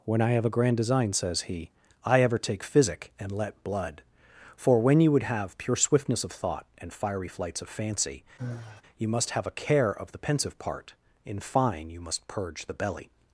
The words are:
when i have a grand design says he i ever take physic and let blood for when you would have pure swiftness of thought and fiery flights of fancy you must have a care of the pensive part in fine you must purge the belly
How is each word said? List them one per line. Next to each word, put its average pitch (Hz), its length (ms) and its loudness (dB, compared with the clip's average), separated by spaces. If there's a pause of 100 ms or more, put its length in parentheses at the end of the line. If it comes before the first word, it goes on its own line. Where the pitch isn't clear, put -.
when 110 160 2
i 113 120 4
have 117 140 2
a 113 100 0
grand 120 220 4
design 117 360 2
says 90 280 -2
he 87 280 -8 (360)
i 127 160 6
ever 120 160 4
take - 260 -4
physic 110 560 2
and 98 140 -8
let 101 320 -6
blood 92 360 -6 (540)
for 123 240 4
when 139 220 6
you 160 100 6
would 135 120 4
have 104 340 -6
pure - 180 -2
swiftness - 480 2
of 92 80 -8
thought - 340 -4 (120)
and 87 160 -12
fiery 98 340 -4
flights 87 340 -8
of 87 60 -12
fancy 107 560 -4 (760)
you 110 100 -2
must 113 220 0
have 107 160 -4
a - 100 -8
care 131 420 2
of - 140 -12
the - 60 -14
pensive - 400 -2
part - 340 -8 (320)
in 101 140 -8
fine 95 500 0
you 85 120 -12
must 82 260 -8
purge 87 400 -8
the 90 80 -8
belly 92 360 -6 (220)